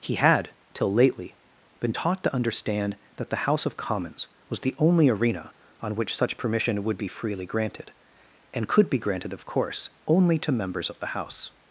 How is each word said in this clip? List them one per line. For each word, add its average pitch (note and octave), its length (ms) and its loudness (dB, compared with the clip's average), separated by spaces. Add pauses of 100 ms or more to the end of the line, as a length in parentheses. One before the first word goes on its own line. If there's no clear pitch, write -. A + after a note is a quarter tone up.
He - 140 -4
had, A#2+ 340 4 (240)
till G#2 180 0
lately, A#2 440 2 (440)
been A2+ 140 -2
taught F3+ 320 -2
to - 120 0
understand G#2 600 -2 (200)
that A#2+ 120 -8
the - 80 -4
House D3 280 0
of - 120 -4
Commons F2+ 500 -6 (220)
was A2 120 -6
the C3 180 -2
only D#3+ 300 6
arena G#2 440 0 (280)
on G#2+ 140 -4
which G#2+ 200 -2
such - 220 0
permission A2 480 0
would G#2+ 120 0
be F#2+ 120 -6
freely G2 380 -6
granted, - 460 -4 (600)
and A2+ 160 -2
could F#3+ 200 4
be C3 100 0
granted F#2 340 -4
of F#2 120 -12
course - 440 -4 (180)
only E3+ 320 4
to D3+ 140 0
Members F#2+ 360 -2
of - 120 -10
the E2+ 60 -6
House. - 440 -8 (200)